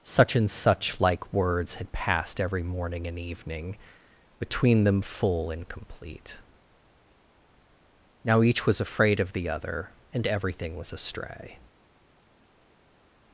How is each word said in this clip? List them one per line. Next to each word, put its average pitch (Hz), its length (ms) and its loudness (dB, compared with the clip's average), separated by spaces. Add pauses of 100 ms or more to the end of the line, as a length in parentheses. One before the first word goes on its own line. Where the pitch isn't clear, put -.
Such - 320 4
and 107 140 4
such - 500 2
like 90 320 2
words 87 440 0
had - 160 -10
passed - 480 -2
every 92 240 -2
morning 87 420 -6
and 85 140 -8
evening, 85 580 -8 (600)
between 117 440 4
them 98 180 4
full 85 500 -2
and 82 160 -8
complete. - 720 -16 (1900)
Now 113 180 6
each 117 240 4
was 107 160 2
afraid 104 380 2
of 92 140 -2
the 87 160 -4
other, 80 420 -6 (200)
and 120 140 -4
everything 95 500 -4
was 85 160 -8
astray. - 680 -8 (1700)